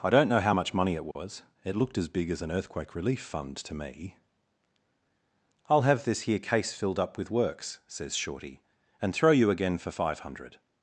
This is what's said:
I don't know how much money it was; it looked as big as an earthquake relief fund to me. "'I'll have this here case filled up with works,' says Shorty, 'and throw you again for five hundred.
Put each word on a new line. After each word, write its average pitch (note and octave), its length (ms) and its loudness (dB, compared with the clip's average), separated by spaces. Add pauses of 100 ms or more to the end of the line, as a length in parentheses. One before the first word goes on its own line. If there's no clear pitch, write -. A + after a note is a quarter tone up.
I F#2 60 2
don't B2 200 8
know A#2 100 4
how G2+ 160 4
much F#2 180 2
money F#2 220 2
it D#2 100 -4
was; D#2+ 380 -12 (200)
it G2 140 -4
looked A#2 240 -2
as F2 80 0
big F2 240 -2
as E2 100 -4
an E2 120 -4
earthquake E2+ 420 -4
relief A#2 260 -2
fund C#2 360 -8
to - 180 -12
me. D2+ 400 -10 (1500)
"'I'll C#3+ 200 6
have C#3 160 2
this A2+ 160 0
here G#2+ 180 0
case G#2+ 340 0
filled F#2+ 280 -2
up - 180 -4
with F#2 140 -8
works,' - 560 -4
says - 260 -10
Shorty, C2+ 460 -8 (400)
'and G2 120 0
throw D#3+ 200 6
you A#2 180 6
again F#2 260 2
for E2+ 140 -6
five D#2+ 300 -2
hundred. C2 380 -16 (240)